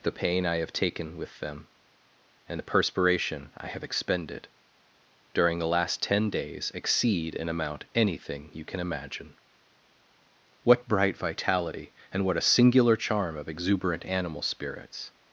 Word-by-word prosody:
The - - 0
pain 90 +1 0
I 85 -1 +1
have 80 -1 -4
taken 80 0 -2
with - - -10
them, 75 +1 -9 0.8
and - - -6
the - - -7
perspiration 90 -6 +1
I - - -10
have - - -8
expended, 85 -4 -3 0.9
during 85 0 +3
the 80 - -1
last 85 +1 +1
ten 105 +2 +2
days, - - -4
exceed 85 -9 +1
in 80 - -4
amount 80 -3 -4
anything 80 -9 -1
you 80 - -10
can 95 - -7
imagine." 90 -1 -6 1.3
What 125 +1 +6
bright 100 -3 +2
vitality, 90 -2 -2 0.2
and 95 0 0
what 90 -3 +1
a - - 0
singular 120 -1 +7
charm 100 -8 -1
of 75 - -9
exuberant 90 +1 -1
animal 90 -4 -3
spirits! - - -5
90 Hz, 145 wpm, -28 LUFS, 80-100 Hz, 1.3 s, singular